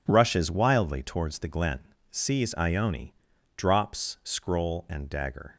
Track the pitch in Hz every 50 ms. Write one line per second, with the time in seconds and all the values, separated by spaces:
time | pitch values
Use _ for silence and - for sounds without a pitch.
0 | _ - 101 110 117 - - 92 82 76 85 95 110 131 139 120 98 76 71 67
1 | 65 - - 87 82 76 - - - 80 80 80 85 82 65 58 - _ _ _
2 | _ _ - - - - 139 135 120 107 - - 85 85 85 95 110 110 80 62
3 | 62 - _ _ _ _ _ _ _ _ _ - - 92 95 104 104 - - -
4 | - - - _ _ - - - _ - 90 85 85 85 85 87 - - 80 73
5 | 71 69 73 71 69 69 65 - - - -